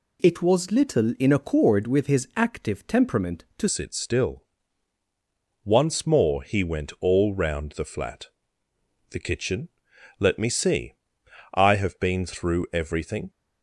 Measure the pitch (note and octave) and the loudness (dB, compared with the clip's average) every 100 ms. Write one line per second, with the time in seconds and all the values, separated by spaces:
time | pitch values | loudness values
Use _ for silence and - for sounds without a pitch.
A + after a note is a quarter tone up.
0 | _ _ F3+ F3 F3 F#3 F#3 A3 C#4 - | _ _ 2 2 0 0 0 0 2 2
1 | A2 - C3 C#3+ - D4 G#3+ G2+ A2 C#3 | 0 2 2 2 2 2 4 2 2 -2
2 | C#3 C#3 B2+ - A#3 - - G2 - B3 | 0 -2 -2 -2 -2 -2 -6 -6 -2 0
3 | B3+ G#2+ F2 F2 _ - G#2 - D2+ - | 2 0 -2 -6 _ -6 -4 -4 -8 -10
4 | - A#2 G2 C2 _ _ _ _ _ _ | -2 0 0 -4 _ _ _ _ _ _
5 | _ _ _ _ _ _ G2+ A2+ D#3 - | _ _ _ _ _ _ 2 2 2 -2
6 | - D3+ E2+ C#2 - G#2 E2+ D#2 D2 - | 0 2 4 0 -2 -2 -2 -4 -6 -2
7 | F#2 F#2 G#2 F#2+ D#2+ D2 D2+ - D2+ - | 2 4 2 0 -2 -2 -8 -10 -10 -8
8 | B1 - - _ _ _ _ _ _ _ | -10 -10 -20 _ _ _ _ _ _ _
9 | _ - - F2+ - F#2 E3 _ _ _ | _ -12 -6 -6 -4 -6 -6 _ _ _
10 | - _ G2 - A2 - F#3+ A#2+ A#1 _ | -20 _ 0 0 -4 -2 -2 -2 -6 _
11 | _ _ _ - - F#2 G2 G#2 G2 - | _ _ _ -20 -8 2 4 4 0 -2
12 | F#2 F#2 F2+ - F2 E2+ E2+ E2+ D#2 E2 | -2 0 -4 -4 -2 -2 -2 -4 -4 -6
13 | - G#2+ F3+ _ _ _ | -4 -8 -8 _ _ _